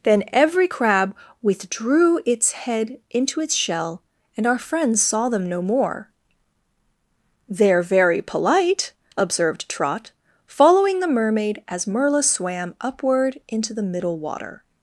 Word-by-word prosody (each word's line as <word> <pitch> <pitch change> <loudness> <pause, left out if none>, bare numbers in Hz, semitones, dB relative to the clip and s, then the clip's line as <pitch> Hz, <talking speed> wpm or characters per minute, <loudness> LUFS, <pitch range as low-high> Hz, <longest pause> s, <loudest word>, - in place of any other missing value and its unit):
Then 210 -2 +4
every 315 +8 +4
crab 200 - +1 0.3
withdrew 230 - +1
its 240 0 +2
head 230 +2 -5
into 270 +6 -2
its 310 - 0
shell, 165 -1 -2 0.3
and 230 0 -2
our 245 +1 +3
friends 250 -5 0
saw 235 +1 +2
them 205 -6 -2
no 175 0 -4
more. 230 +9 -2 1.4
"They're 195 -3 +3
very 180 -1 +3
polite," 375 +5 0 0.2
observed 170 -4 -1
Trot, - - -4 0.4
following 370 +6 +5
the 365 - -1
mermaid 220 -6 -1
as 180 +1 -5
Merla 285 +7 +1
swam 180 -10 0
upward 265 +2 -1
into 220 0 -4
the 220 -1 -5
middle 180 -3 -4
water. 155 -1 -10
225 Hz, 130 wpm, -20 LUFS, 190-270 Hz, 1.4 s, following